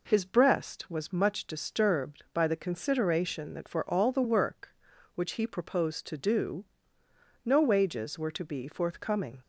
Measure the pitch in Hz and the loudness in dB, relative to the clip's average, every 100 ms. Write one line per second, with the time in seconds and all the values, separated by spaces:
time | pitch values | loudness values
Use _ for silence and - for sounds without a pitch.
0 | - 208 180 233 269 - - - - 160 | 2 0 4 4 6 4 -2 -16 -8 -8
1 | 151 175 202 - - 151 - - 214 160 | -4 0 0 0 -10 -10 -6 0 2 2
2 | 143 - - 170 160 160 185 175 - 262 | -2 -10 -6 0 2 0 -2 -4 0 0
3 | 190 165 180 - 151 147 - 165 - 175 | 2 2 0 -6 -8 -10 -6 -4 0 2
4 | 233 262 233 226 127 - - _ _ - | 2 2 2 2 2 -4 -20 _ _ -20
5 | _ - 175 - 214 - 165 185 160 - | _ -6 -4 -2 -4 -4 -4 0 0 -2
6 | - 147 190 226 104 143 - _ _ _ | -10 -4 0 0 0 -4 -10 _ _ _
7 | _ _ _ _ - 285 294 196 190 117 | _ _ _ _ 2 4 4 4 2 0
8 | 113 - 156 - 156 139 127 - 170 - | -6 -4 -6 -4 -6 -6 -8 -4 -4 -4
9 | - 208 139 131 | -4 -2 -2 -8